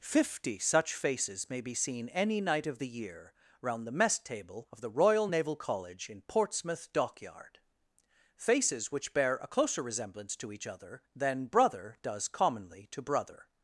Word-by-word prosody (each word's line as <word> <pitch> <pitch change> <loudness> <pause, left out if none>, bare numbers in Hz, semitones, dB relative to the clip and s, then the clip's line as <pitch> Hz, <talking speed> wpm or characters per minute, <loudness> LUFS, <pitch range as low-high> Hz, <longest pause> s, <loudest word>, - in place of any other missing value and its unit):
Fifty 310 +1 +1
such 160 0 +4
faces 100 -7 -1
may 125 -1 -5
be 125 -1 -8
seen 120 -2 -1
any 205 +3 +1
night 155 -5 +1
of 150 -6 -5
the 135 - -4
year 120 -3 -11 0.3
round 115 -2 -3
the 115 - -8
mess 225 - +5
table 225 - -11
of - - -18
the - - -6
Royal 215 0 +5
Naval 160 -5 0
College 90 -1 -6
in 105 -3 -15
Portsmouth 200 - -1
Dockyard - - -4 0.8
faces 235 - +3
which 140 -1 -5
bear 130 -3 +4
a - - -10
closer 280 +2 +2
resemblance 105 -4 -5
to 115 -4 -8
each 105 - -9
other - - -12
than 130 -2 -1
brother 210 - +3
does 105 0 -3
commonly 100 -3 -1
to - - -9
brother. - - -3
130 Hz, 165 wpm, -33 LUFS, -, 0.8 s, mess